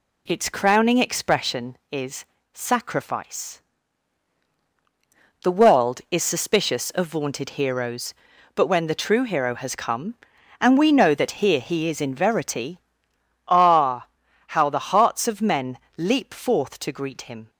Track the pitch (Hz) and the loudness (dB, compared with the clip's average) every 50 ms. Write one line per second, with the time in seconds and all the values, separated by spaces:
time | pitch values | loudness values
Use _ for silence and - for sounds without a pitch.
0 | _ _ _ _ _ - 175 - - - - - - 196 202 214 226 233 240 254 | _ _ _ _ _ -6 -6 -4 -4 -8 -6 0 2 4 4 4 4 4 2 2
1 | 233 - - - - - 160 139 - - - 127 120 127 127 _ _ _ - 139 | 0 0 -4 -6 0 0 0 0 0 -6 -6 -6 -8 -10 -14 _ _ _ -8 -8
2 | 127 131 143 - - _ _ _ _ _ _ - - - 247 233 - - - 143 | -8 -8 -10 -14 -16 _ _ _ _ _ _ -14 -4 -2 -2 -2 -2 -4 -6 -6
3 | - - 131 110 87 _ - - - - - _ _ _ _ _ _ _ _ _ | -4 -4 -8 -8 -8 _ -14 -12 -12 -14 -16 _ _ _ _ _ _ _ _ _
4 | _ _ _ _ _ _ _ _ _ _ _ _ _ _ _ _ _ _ _ _ | _ _ _ _ _ _ _ _ _ _ _ _ _ _ _ _ _ _ _ _
5 | _ _ _ _ _ _ _ _ - 185 180 185 233 220 170 131 120 120 127 - | _ _ _ _ _ _ _ _ -4 -2 4 6 6 8 8 6 4 2 -2 -6
6 | - _ - 170 - - - 160 - - - 208 - - - 120 - - - - | -8 _ -4 -2 -2 -2 -4 -4 -2 0 0 0 0 0 -4 -4 -4 -4 -4 -4
7 | 180 156 165 160 147 143 131 - 143 - - - 143 131 127 127 123 120 120 120 | -4 -4 -4 -4 -4 -4 -6 -6 -10 -10 -4 -4 -4 -2 -2 -4 -6 -6 -8 -8
8 | - - - _ _ _ _ _ _ _ _ - 190 151 185 170 165 156 156 - | -10 -12 -14 _ _ _ _ _ _ _ _ 0 0 2 2 0 0 -2 -4 -4
9 | - - 208 240 262 226 185 143 127 123 120 - 135 127 - - - - 117 117 | 0 0 0 0 0 -2 -2 -2 -2 -2 -4 -4 -8 -10 -8 -8 -6 -6 -6 -6
10 | 151 214 233 _ _ _ _ _ _ _ - _ 220 247 269 269 302 311 294 269 | -6 -10 -12 _ _ _ _ _ _ _ -6 _ 4 4 6 6 6 6 6 6
11 | 202 160 147 - 143 - - - 202 208 165 131 - - 175 165 156 165 151 - | 6 4 4 2 0 -4 -2 0 2 2 2 2 0 -2 -4 -2 -2 -4 -4 -4
12 | 147 135 131 120 180 214 233 180 135 - - 127 113 143 180 _ _ _ _ _ | -4 -6 -2 0 0 0 0 -2 -4 -4 -6 -6 -8 -8 -10 _ _ _ _ _
13 | _ _ _ _ _ _ _ _ _ - 180 180 180 175 165 156 143 131 123 120 | _ _ _ _ _ _ _ _ _ 2 4 4 6 6 6 6 4 2 -2 -6
14 | - _ _ _ _ _ _ _ _ _ - 160 151 143 139 139 - - - 202 | -12 _ _ _ _ _ _ _ _ _ 0 0 0 0 0 -4 -4 2 4 4
15 | 233 - - - - 233 214 196 220 208 165 139 127 127 127 - _ _ _ - | 4 4 2 -2 -4 -4 -2 -2 0 0 0 0 -2 -6 -10 -12 _ _ _ -6
16 | 165 190 262 262 - _ - - - - 233 160 131 - - - - 156 131 - | -2 0 0 0 -2 _ -18 -8 -2 0 0 0 0 -4 -8 -10 -10 -10 -8 -8
17 | 139 139 123 - - - 120 110 110 110 _ | -10 -10 -10 -14 -16 -16 -16 -16 -16 _ _